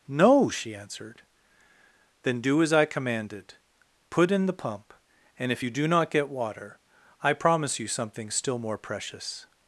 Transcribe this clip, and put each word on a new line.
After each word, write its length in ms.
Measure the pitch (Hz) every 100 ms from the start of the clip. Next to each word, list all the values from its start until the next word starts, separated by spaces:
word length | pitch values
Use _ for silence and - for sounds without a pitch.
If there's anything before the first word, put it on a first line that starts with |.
| -
"No," 420 | 143 208 285 156
she 260 | - 113
answered. 460 | 101 101 - 110 - _ _ _ _ _ _ _ _ _ _
"Then 180 | 131 123
do 200 | 131 147
as 120 | 160
I 120 | 156
commanded; 680 | 151 147 127 113 104 104 - - _ _ _ _ _
put 220 | - 175
in 140 | 196
the 80 | 190
pump, 400 | 185 123 104 _ - _ _ _ -
and 140 | 127
if 120 | 120
you 100 | 127
do 160 | 120 156
not 240 | 170 160
get 180 | 151 143
water 500 | 135 110 101 104 - _ _ _ _
I 120 | 139
promise 460 | 147 165 165 143 -
you 80 | 107
something 440 | - 113 - 107
still 280 | - - 123
more 180 | 110 104
precious." 720 | - 104 - 92 - - - _